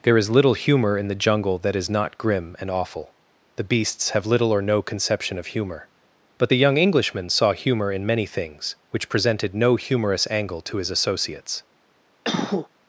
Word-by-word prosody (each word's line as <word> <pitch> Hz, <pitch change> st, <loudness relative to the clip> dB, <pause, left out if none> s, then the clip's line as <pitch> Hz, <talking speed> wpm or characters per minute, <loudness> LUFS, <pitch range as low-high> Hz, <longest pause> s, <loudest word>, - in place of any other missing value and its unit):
There 120 Hz, -1 st, +6 dB
is 110 Hz, -1 st, +2 dB
little 135 Hz, 0 st, +6 dB
humor 120 Hz, -8 st, +2 dB
in 100 Hz, 0 st, -4 dB
the 100 Hz, 0 st, -5 dB
jungle 105 Hz, -4 st, +2 dB
that 100 Hz, +3 st, -2 dB
is 95 Hz, -3 st, -2 dB
not 105 Hz, 0 st, -2 dB
grim 95 Hz, -6 st, -2 dB
and 95 Hz, 0 st, -7 dB
awful. 95 Hz, -1 st, -6 dB, 0.4 s
The -, -, -4 dB
beasts 110 Hz, +2 st, 0 dB
have 105 Hz, 0 st, -1 dB
little 120 Hz, 0 st, +3 dB
or 100 Hz, -2 st, +2 dB
no 105 Hz, +1 st, +1 dB
conception 105 Hz, -1 st, -2 dB
of 90 Hz, -, -9 dB
humor; 105 Hz, -6 st, -7 dB, 0.5 s
but -, -, +2 dB
the -, -, +4 dB
young 140 Hz, +2 st, +5 dB
Englishman 150 Hz, -, +2 dB
saw -, -, +4 dB
humor 110 Hz, -6 st, -1 dB
in 95 Hz, 0 st, -5 dB
many 115 Hz, 0 st, +1 dB
things 80 Hz, -4 st, -7 dB
which -, -, -4 dB
presented 105 Hz, -4 st, 0 dB
no 120 Hz, +3 st, +4 dB
humorous 110 Hz, -6 st, 0 dB
angle 100 Hz, -6 st, -3 dB
to -, -, -7 dB
his -, -, -3 dB
associates. -, -, -2 dB
105 Hz, 180 wpm, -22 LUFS, 95-115 Hz, 0.5 s, There